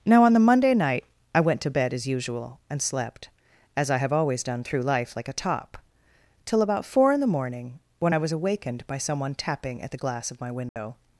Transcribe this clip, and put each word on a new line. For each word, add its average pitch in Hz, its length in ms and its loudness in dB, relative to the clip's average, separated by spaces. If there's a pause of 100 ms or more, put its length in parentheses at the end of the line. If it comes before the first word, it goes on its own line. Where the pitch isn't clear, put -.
Now 233 200 8
on 233 100 6
the 226 60 6
Monday 254 340 6
night 147 300 2 (320)
I 165 60 6
went 160 200 2
to 151 80 -2
bed 131 240 0
as 123 140 -6
usual, 120 520 -6 (120)
and 143 100 -4
slept, - 480 -6 (480)
as 143 140 0
I 131 60 2
have 131 140 0
always 147 300 0
done 120 220 -6
through 135 180 -2
life, 127 340 -2
like 117 120 -8
a 135 60 -10
top, - 440 -6 (680)
till 220 200 2
about 202 220 -2
four 269 280 4
in 285 60 0
the 277 80 0
morning, 123 520 -4 (200)
when 170 160 2
I 160 40 2
was 156 140 -2
awakened 160 560 -4
by 135 100 -6
someone 139 380 -4
tapping 135 480 -6
at 127 80 -10
the 135 80 -10
glass 123 320 -6
of 123 120 -14
my 123 120 -8
window. 123 460 -8 (220)